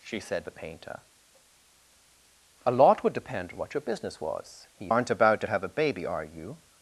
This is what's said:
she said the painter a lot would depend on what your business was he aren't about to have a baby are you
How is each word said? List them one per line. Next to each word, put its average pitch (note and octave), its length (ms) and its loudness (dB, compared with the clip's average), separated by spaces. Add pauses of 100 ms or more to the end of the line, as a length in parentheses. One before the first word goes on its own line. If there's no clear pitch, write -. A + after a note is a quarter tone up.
she - 180 -8
said E2+ 260 -6
the - 80 -12
painter - 500 -14 (1600)
a B2 60 4
lot C#3+ 320 8
would G#3 100 2
depend F#2+ 380 -6
on - 80 -16
what E2+ 160 -8
your C#3+ 80 -4
business E3+ 400 -6
was - 540 -8
he F#2 160 -8
aren't A#2+ 220 2
about A2 320 4
to G#2 60 -4
have G2 160 -2
a F#2 40 -6
baby G2 380 -2
are D#2+ 180 -4
you E2 340 -12 (240)